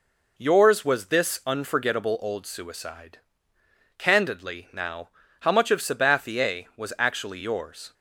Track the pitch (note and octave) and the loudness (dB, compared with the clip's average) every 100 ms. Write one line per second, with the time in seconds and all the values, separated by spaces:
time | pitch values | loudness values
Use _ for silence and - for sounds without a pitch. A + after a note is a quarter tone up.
0 | _ _ _ _ B2+ F3+ G#3+ G#3+ C#3 B2 | _ _ _ _ 4 8 8 6 0 -2
1 | G2 E3 F3 - C3 C3+ C#3 D3 B2 A2+ | 0 0 0 -4 -4 -4 -2 0 0 0
2 | G#2+ G#2+ G#2 G#2 F2+ - F2 - E2+ E2 | -2 -2 -4 -6 -8 -12 -12 -12 -12 -14
3 | E2+ - _ _ _ _ _ _ _ - | -20 -20 _ _ _ _ _ _ _ -4
4 | F3+ G3+ F3 F#2 F#2 F2 - F#2+ F2 E2 | 2 4 2 -6 -8 -10 -12 -8 -8 -8
5 | E2+ _ _ _ E3 G3+ A3+ G3+ - C3 | -14 _ _ _ 2 2 2 0 -2 0
6 | C3+ C#3+ - A2+ B2+ F2+ - - G#2+ - | 2 2 0 -2 -2 -4 -12 -12 -10 -2
7 | B2 - G#2 F#2 G2+ G#2 D2+ - - _ | -2 -2 -10 -8 -6 -6 -6 -16 -20 _